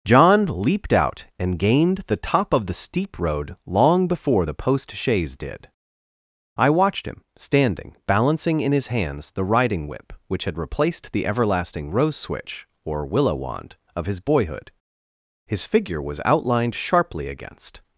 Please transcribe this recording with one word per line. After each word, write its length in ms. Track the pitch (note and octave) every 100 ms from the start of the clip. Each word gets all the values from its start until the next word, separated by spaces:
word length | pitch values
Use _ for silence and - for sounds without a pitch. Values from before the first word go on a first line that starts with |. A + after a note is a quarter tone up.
John 440 | - B2 E3+ G#3 G3
leaped 460 | E2+ A2 G3+ -
out 340 | G2 C#2 - - -
and 220 | F#2 E2+
gained 440 | G2+ C3 E3+ F#3+ -
the 100 | G#2
top 360 | - F3 G3+
of 120 | C#3+
the 80 | F#2
steep 460 | F2+ - F3+ G3 -
road 360 | E2+ D2+ C#2+ - -
long 400 | F#2 C3+ F3+ F#3
before 400 | F3 - A2
the 100 | D#2
post 400 | D2 - C3+ -
chaise 400 | - - G#2 D2+
did. 340 | C2 C#2 G1+ - _ _ _ _ _ _ _ _ -
I 120 | B2+
watched 360 | D#3+ G3 -
him 180 | - - _ _
standing, 580 | - C#3 B2+ F2 - - -
balancing 540 | G2 B2+ D#3+ E3+ D#3
in 100 | B2
his 180 | C#3+ -
hands 440 | A#2+ D#2+ C#2+ -
the 120 | -
riding 420 | F#2+ A2+ B2 F#2 D2
whip 260 | B1+ - - _
which 160 | F#2
had 120 | - D#2+
replaced 540 | D#2 - D#3+ - -
the 160 | - -
everlasting 640 | G#2 G#2+ F#2 F2 - D2
rose 260 | G2+ D#3 C#3+
switch, 500 | - - - - - _
or 200 | - D2+
willow 300 | C#2+ G#2 C3
wand, 420 | D2 C2 G1+ G1+ - _
of 120 | E2+ E2+
his 140 | F#2
boyhood. 500 | C3+ D3 E2+ C2 - _ _ _ _ _ _ _ _
His 180 | G2+
figure 360 | - A3+ G3 D#2
was 200 | C#2+ D2
outlined 500 | F#2+ C#3 - A#2+ A#2
sharply 520 | - - F3 F3 D#2+ C#2
against 540 | C#2 - - - - _